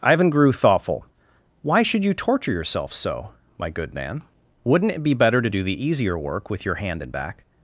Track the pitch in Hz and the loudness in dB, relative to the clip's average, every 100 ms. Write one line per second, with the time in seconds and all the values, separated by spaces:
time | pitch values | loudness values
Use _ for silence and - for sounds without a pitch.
0 | 120 165 180 147 143 127 113 95 - 67 | 4 4 4 6 4 6 4 4 0 -8
1 | - _ _ _ _ _ 147 185 226 220 | -8 _ _ _ _ _ 0 2 2 0
2 | 196 185 - 269 - 90 78 92 69 - | 0 -2 -2 -2 -2 -2 -2 -4 -4 -4
3 | 95 62 - _ _ - 82 82 80 67 | -2 -4 -10 _ _ -8 -8 -6 -8 -8
4 | 67 135 - _ _ _ 123 165 214 170 | -8 -10 -12 _ _ _ 2 2 2 -2
5 | 151 127 117 123 117 98 95 85 139 151 | -2 4 4 4 0 -2 -2 -4 -2 -2
6 | 104 85 71 85 - 101 95 85 98 82 | -2 -2 -4 -6 -6 -6 -4 -4 -6 -6
7 | 67 67 73 - _ _ | -8 -8 -8 -12 _ _